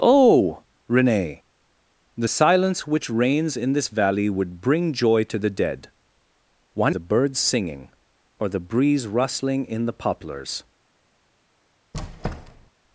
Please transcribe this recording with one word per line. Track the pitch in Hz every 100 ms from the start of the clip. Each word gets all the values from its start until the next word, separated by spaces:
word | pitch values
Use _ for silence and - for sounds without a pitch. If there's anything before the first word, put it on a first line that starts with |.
Oh! | 233 277 247 151 92 78 _ _ -
Renee, | 123 127 107 82 71 _ _ _ _ _ _ _ -
the |
silence | 113 - 156 185 190 185 -
which | 151 -
reigns | 113 123 143 160 127
in | 127
this | 143 -
valley | 107 98 98 104
would | 95 92 87
bring | 110 160 175
joy | 127 117 113
to | 110 107
the | 107
dead! | 101 87 67 - _ _ _ _ _ _ _ _
One | - 117
the | 95
birds | 87 107 139 131
singing | - 170 90 69 65 _ _ _ _ _
or | 104
the | 92
breeze | 87 117 143 143 113
rustling | 110 127 - 135 135
in | 131 113
the | 117
poplars. | - 110 90 80 69 65 - - _ _ _ _ _ _ _ _ _ _ _ _ - - - - - - - _ _ _